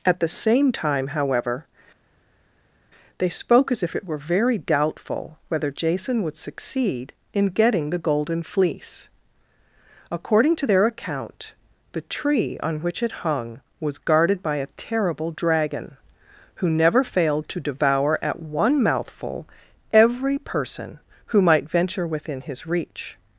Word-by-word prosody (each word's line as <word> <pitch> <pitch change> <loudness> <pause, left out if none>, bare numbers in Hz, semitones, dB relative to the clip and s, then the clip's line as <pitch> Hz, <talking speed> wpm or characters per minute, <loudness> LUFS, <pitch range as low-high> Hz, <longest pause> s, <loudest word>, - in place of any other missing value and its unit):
At 180 -1 +3
the 165 - +2
same 245 - +3
time, 140 - -1
however, 135 -2 -1 1.5
they 180 -1 +1
spoke 245 +8 +4
as 230 - -1
if 175 - -2
it - - -3
were 155 -4 -5
very 195 - +1
doubtful 155 0 -2
whether 155 -3 -1
Jason 190 - -1
would 155 -3 -4
succeed 155 - -3 0.2
in 200 -1 +2
getting 190 -5 +2
the 175 - -1
Golden 160 +1 -1
Fleece. 180 -1 -2 1.0
According 220 - +3
to 280 - -2
their 200 -1 +5
account, 230 - -6 0.4
the - - -5
tree 290 -5 -1
on 155 -1 -3
which 175 +5 -3
it 230 -5 -3
hung 130 -7 -3 0.2
was 150 -3 -3
guarded 170 +5 +3
by 150 -3 -1
a 135 -1 -3
terrible 175 -8 -2
dragon, 155 -4 -1 0.6
who 175 - 0
never 165 +11 +5
failed 155 - 0
to 180 - -4
devour 140 +1 +1
at 150 +2 -2
one 210 - +1
mouthful - - -2 0.4
every 245 +5 +5
person 280 - -5 0.3
who 210 -3 +4
might 160 -5 +5
venture 175 +1 0
within 155 -4 -5
his 135 +1 -9
reach. 170 - -5
165 Hz, 140 wpm, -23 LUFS, 150-210 Hz, 1.5 s, their